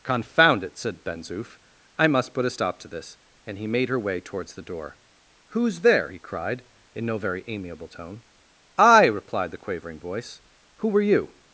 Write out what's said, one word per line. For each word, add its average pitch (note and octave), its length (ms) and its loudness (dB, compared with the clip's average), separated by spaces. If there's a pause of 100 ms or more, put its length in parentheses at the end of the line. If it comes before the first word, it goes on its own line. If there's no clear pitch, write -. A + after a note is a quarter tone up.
"Confound B2+ 600 4
it!" F#2 140 -10
said F2+ 260 -8
Ben E2 180 -8
Zoof. F2+ 360 -10 (420)
"I D#3+ 80 4
must C3+ 260 0
put B2+ 120 -2
a B2 40 0
stop G2 320 -4
to - 80 -18
this;" D#2+ 300 -14 (280)
and G#2 120 -10
he G#2+ 100 -8
made A#2 220 0
her B2+ 100 -2
way G2 200 -4
towards F2+ 340 -10
the - 80 -16
door. D#2+ 360 -12 (500)
"Who's A3 340 -2
there?" D#3+ 280 4
he F#2 100 -14
cried, G2 440 -6 (320)
in A2+ 100 -6
no A2+ 120 -2
very F#2 300 -4
amiable F2 400 -10
tone. F2+ 360 -14 (540)
"I." A3 280 10
replied G2+ 460 -2
the F2+ 60 -12
quavering E2 420 -8
voice. F2+ 420 -10 (360)
"Who A3 100 -4
were G#3 140 4
you?" F#3+ 300 2 (220)